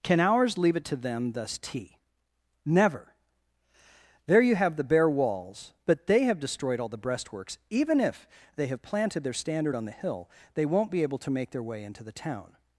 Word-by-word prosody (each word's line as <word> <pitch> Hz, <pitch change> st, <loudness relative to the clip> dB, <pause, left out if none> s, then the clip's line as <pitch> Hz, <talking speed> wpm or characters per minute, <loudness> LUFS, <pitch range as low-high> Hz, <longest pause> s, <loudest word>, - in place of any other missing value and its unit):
Can 175 Hz, -2 st, +4 dB
ours 220 Hz, +4 st, +4 dB
leave 170 Hz, -1 st, +4 dB
it 170 Hz, -, -3 dB
to 145 Hz, -, -3 dB
them 120 Hz, -2 st, -4 dB
thus 110 Hz, -3 st, -5 dB
t -, -, -10 dB, 0.7 s
Never! 190 Hz, +7 st, +3 dB, 1.1 s
There 210 Hz, +8 st, +8 dB
you 245 Hz, -1 st, +5 dB
have 185 Hz, -6 st, +2 dB
the 145 Hz, -, -2 dB
bare 160 Hz, +3 st, +5 dB
walls; 100 Hz, -10 st, -2 dB
but 170 Hz, 0 st, +2 dB
they 225 Hz, +6 st, +6 dB
have 230 Hz, -8 st, +2 dB
destroyed 135 Hz, -2 st, -3 dB
all 115 Hz, -2 st, -4 dB
the 120 Hz, -, -10 dB
breastworks. 105 Hz, -6 st, -6 dB
Even 295 Hz, +7 st, +3 dB
if -, -, -2 dB, 0.3 s
they 145 Hz, -1 st, -2 dB
have 130 Hz, -3 st, -6 dB
planted 205 Hz, -6 st, -2 dB
their 130 Hz, -2 st, -4 dB
standard 155 Hz, +2 st, -2 dB
on 115 Hz, -3 st, -5 dB
the 105 Hz, -, -9 dB
hill, 90 Hz, -3 st, -7 dB, 0.2 s
they 155 Hz, -, 0 dB
won't 200 Hz, +8 st, +1 dB
be 180 Hz, -3 st, 0 dB
able 140 Hz, -2 st, -1 dB
to 140 Hz, -, -9 dB
make 130 Hz, -2 st, -3 dB
their 130 Hz, -3 st, -6 dB
way 115 Hz, -2 st, -9 dB
into 105 Hz, +1 st, -14 dB
the 110 Hz, -, -14 dB
town." -, -, -9 dB
150 Hz, 200 wpm, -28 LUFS, 120-185 Hz, 1.1 s, There